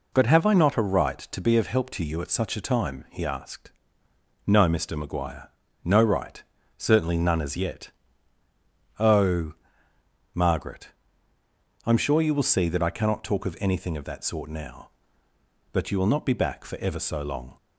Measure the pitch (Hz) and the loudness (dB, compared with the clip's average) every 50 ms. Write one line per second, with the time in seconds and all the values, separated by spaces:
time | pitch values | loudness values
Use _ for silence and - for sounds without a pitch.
0 | _ _ _ 131 123 113 151 165 165 214 214 185 160 143 - - 107 98 95 95 | _ _ _ 0 4 4 4 4 4 4 4 4 4 4 2 0 0 2 2 2
1 | 76 69 69 - - - - - 87 117 117 113 104 - - 131 127 - - - | 2 2 -2 -6 -12 -12 -10 -2 2 2 4 4 2 2 -2 -2 -2 -2 -6 -6
2 | 82 76 78 82 85 - - - 113 - - 107 90 - 127 120 101 71 67 65 | -4 -4 -4 -6 -4 -4 -4 -4 -4 -4 -6 -8 -4 -2 -2 -2 -2 -4 -6 -10
3 | 62 - - 92 85 73 69 65 - - - - _ - _ _ _ _ _ _ | -14 -12 -8 -6 -4 -4 -4 -6 -10 -14 -18 -18 _ -20 _ _ _ _ _ _
4 | _ _ _ _ _ _ _ _ _ - 101 107 95 82 80 80 - - 82 76 | _ _ _ _ _ _ _ _ _ 2 4 6 6 4 2 0 -2 -6 -6 -8
5 | 73 73 - 71 67 65 64 65 - _ _ _ _ _ _ _ _ 85 95 110 | -6 -6 -6 -8 -8 -8 -10 -14 -18 _ _ _ _ _ _ _ _ 2 4 4
6 | 113 110 90 65 - - - - - _ _ _ _ _ _ _ - - 110 107 | 4 4 2 0 -2 -8 -16 -20 -20 _ _ _ _ _ _ _ 2 4 4 4
7 | 80 82 85 82 85 87 85 82 76 71 - 90 95 85 - - - - _ _ | 4 2 0 2 2 2 2 0 -2 -4 -4 -4 -6 -6 -6 -10 -18 -20 _ _
8 | _ _ _ _ _ _ _ _ _ _ _ _ _ _ _ _ _ _ _ - | _ _ _ _ _ _ _ _ _ _ _ _ _ _ _ _ _ _ _ 0
9 | 113 110 107 104 101 92 90 87 82 78 - _ _ _ _ _ _ _ _ _ | 4 4 6 6 4 2 2 0 -2 -6 -10 _ _ _ _ _ _ _ _ _
10 | _ _ _ _ _ _ _ 87 87 87 85 76 67 69 - - - - _ _ | _ _ _ _ _ _ _ 2 2 2 2 0 -2 -10 -14 -14 -20 -20 _ _
11 | _ _ _ _ _ _ _ _ _ _ _ _ _ _ _ _ _ 117 117 113 | _ _ _ _ _ _ _ _ _ _ _ _ _ _ _ _ _ 2 2 2
12 | - - 147 160 160 156 147 143 135 - - 101 90 85 80 85 85 85 - - | 2 2 2 2 2 0 0 0 0 0 2 0 0 0 0 0 -2 -2 -2 0
13 | 110 107 107 - - - 104 95 - 95 82 - 104 95 92 87 - 90 80 76 | -2 -2 -2 -2 -2 -4 -4 -2 -2 -6 -6 -2 -2 0 0 -2 -4 -6 -6 -6
14 | 73 76 71 - - - 90 78 73 76 78 78 73 65 62 64 - _ _ _ | -6 -8 -10 -8 -8 -8 -8 -8 -8 -8 -8 -10 -10 -10 -14 -18 -20 _ _ _
15 | _ _ _ _ _ _ _ _ _ _ _ _ _ _ - 98 87 - 101 95 | _ _ _ _ _ _ _ _ _ _ _ _ _ _ -4 -4 -2 -2 -2 0
16 | 92 101 135 151 - 143 123 98 87 71 65 - - - - - - 98 78 78 | 2 2 0 0 0 -2 0 0 0 -2 -2 -8 -12 -14 -10 -6 -4 -4 -4 -4
17 | - - 85 76 73 73 69 65 64 64 - _ _ _ _ | -6 -6 -6 -4 -4 -4 -6 -8 -8 -12 -18 _ _ _ _